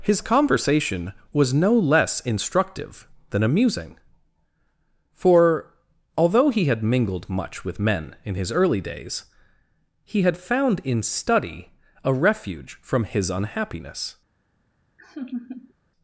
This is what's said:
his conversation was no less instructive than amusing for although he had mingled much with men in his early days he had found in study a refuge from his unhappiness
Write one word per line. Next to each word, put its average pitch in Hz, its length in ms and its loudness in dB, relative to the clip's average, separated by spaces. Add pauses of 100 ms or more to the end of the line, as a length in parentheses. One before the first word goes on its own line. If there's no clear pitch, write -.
his 202 200 0
conversation 143 920 0 (180)
was 135 220 2
no 185 240 4
less 151 440 2
instructive - 840 -4 (220)
than 104 140 0
amusing 120 560 0 (1120)
for 170 640 4 (420)
although 202 320 4
he 214 160 2
had 113 180 0
mingled 107 460 0
much 92 340 -6
with 92 160 -6
men 101 460 -2
in 101 100 -6
his 92 160 -4
early 156 300 2
days - 460 -12 (800)
he 208 160 -2
had 175 160 2
found 247 480 0
in 120 160 0
study - 720 -4 (280)
a 135 120 0
refuge 127 680 -2
from 120 220 -2
his 95 260 -2
unhappiness 92 840 -8 (1900)